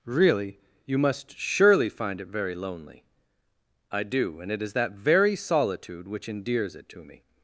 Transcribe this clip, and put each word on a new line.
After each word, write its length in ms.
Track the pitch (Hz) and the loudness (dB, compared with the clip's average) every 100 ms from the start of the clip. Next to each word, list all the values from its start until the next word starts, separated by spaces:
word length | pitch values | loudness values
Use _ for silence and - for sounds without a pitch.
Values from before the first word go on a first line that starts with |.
"Really! 540 | - 131 185 104 101 - _ _ | -2 4 6 4 -2 -10 _ _
You 120 | - 135 | -4 2
must 400 | 143 131 - - | 2 0 -10 -10
surely 520 | - - 202 190 110 | -4 6 6 6 2
find 300 | - 107 95 | -2 -6 -4
it 80 | 98 | -6
very 280 | 104 95 | -4 -4
lonely?" 480 | 90 95 87 73 67 _ _ _ _ _ _ _ _ _ | -4 -6 -8 -12 -20 _ _ _ _ _ _ _ _ _
"I 120 | 101 | -6
do, 360 | 104 131 101 80 | -2 0 -2 -4
and 120 | 90 | -6
it 100 | 104 | -4
is 120 | 107 | -2
that 200 | 120 120 | -2 -2
very 420 | 101 104 175 208 | -2 2 4 4
solitude 720 | 208 - 160 117 90 - 87 90 | 0 0 2 2 -2 -8 -12 -8
which 200 | 104 - | -8 -6
endears 460 | 104 101 120 98 | -6 -2 -2 -2
it 140 | 76 - | -8 -18
to 160 | 92 | -18
me. 200 | 73 69 _ _ | -18 -20 _ _